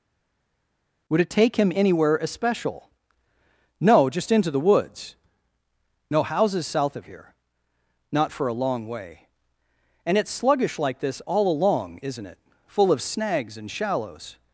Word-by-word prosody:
Would 160 Hz, +3 st, +4 dB
it 165 Hz, -, -4 dB
take 225 Hz, +3 st, +3 dB
him 205 Hz, -5 st, +3 dB
anywhere 170 Hz, -6 st, +3 dB
especial?" 215 Hz, +10 st, -4 dB, 0.9 s
"No, 130 Hz, -, +7 dB
just 180 Hz, +8 st, -5 dB
into 215 Hz, -6 st, +3 dB
the 135 Hz, -3 st, -1 dB
woods."" 200 Hz, +7 st, +1 dB, 0.9 s
No 155 Hz, +1 st, +3 dB
houses 190 Hz, 0 st, 0 dB
south 140 Hz, +1 st, -2 dB
of -, -, -14 dB
here?"" -, -, -20 dB, 0.8 s
Not 150 Hz, 0 st, +1 dB
for -, -, -4 dB
a 120 Hz, -, -2 dB
long 125 Hz, -2 st, -3 dB
way."" 120 Hz, +1 st, -12 dB, 0.8 s
And 175 Hz, +5 st, +2 dB
it's 210 Hz, -, 0 dB
sluggish 255 Hz, -7 st, +1 dB
like 135 Hz, -4 st, -3 dB
this 135 Hz, -2 st, -5 dB
all 205 Hz, -2 st, +1 dB
along, 150 Hz, -, 0 dB
isn't 125 Hz, -6 st, -8 dB
it? 90 Hz, -, -18 dB, 0.3 s
Full 200 Hz, -3 st, +2 dB
of -, -, +1 dB
snags 205 Hz, -, -3 dB
and 110 Hz, -1 st, -13 dB
shallows -, -, -5 dB
160 Hz, 145 wpm, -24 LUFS, 130-200 Hz, 0.9 s, No